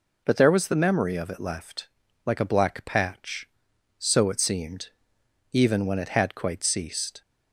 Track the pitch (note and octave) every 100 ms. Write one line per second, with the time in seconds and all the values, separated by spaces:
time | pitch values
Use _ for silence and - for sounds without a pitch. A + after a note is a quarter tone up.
0 | _ _ - - C3+ F#3 - D#3 F3 F#3
1 | F#2 F2+ E2+ F#2 F#2 E2 - - - _
2 | _ _ - A2+ G#2+ G2+ F#2+ - - A2
3 | F#2 - - - - _ _ _ _ _
4 | - B2+ G2+ F#2+ - F#2+ D#2+ F#2 - _
5 | _ _ _ _ _ B2+ A#2+ G#2+ F#2+ F#2+
6 | F2 A2+ F#2+ - F#2 E2+ - G2+ D#2+ -
7 | - - _ _ _